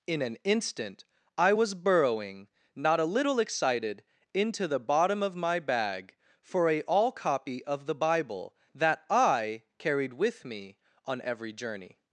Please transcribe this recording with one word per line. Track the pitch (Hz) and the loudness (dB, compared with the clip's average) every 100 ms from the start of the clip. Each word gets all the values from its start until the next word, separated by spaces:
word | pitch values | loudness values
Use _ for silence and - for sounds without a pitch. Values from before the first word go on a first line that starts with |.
In | - 160 | -4 -2
an | 123 113 | -2 -2
instant | 196 220 - - 107 95 - _ _ - | 0 0 0 -6 -10 -10 -20 _ _ 2
I | 180 | 4
was | 214 226 | 4 0
burrowing, | 190 190 180 135 110 101 98 98 _ _ | 0 4 4 4 0 -6 -12 -20 _ _
not | - 156 165 | -2 0 2
a | |
little | 160 220 285 269 | 2 2 2 0
excited, | 220 - 135 120 110 101 _ _ _ | -2 0 0 0 -4 -8 _ _ _
into | 185 220 208 180 | -2 -2 -2 -2
the | 135 | -2
bottom | 113 147 185 208 | 0 2 2 0
of | 202 | -2
my | 180 170 175 | -2 -2 -2
bag | 139 123 104 95 95 _ _ _ | -2 -2 -2 -6 -12 _ _ _
for | - 185 165 | -4 2 2
a | 156 | 2
all | - 180 240 | 2 2 2
copy | - 170 135 - 127 | 0 -2 -2 -4 -8
of | - 143 | -6 -6
the | 139 | -4
Bible | 151 160 165 131 98 92 _ _ | 0 2 2 0 -8 -10 _ _
that | 135 160 151 _ | 0 2 2 _
I | 214 240 127 110 110 _ _ | 4 4 4 0 -6 _ _
carried | 160 143 131 | 0 0 -2
with | 123 220 - | -2 -2 -2
me | 131 107 98 _ _ _ | -12 -12 -14 _ _ _
on | - 127 | -8 -6
every | 123 113 113 | -4 -6 -8
journey. | 107 117 101 90 - _ | -8 -8 -8 -12 -20 _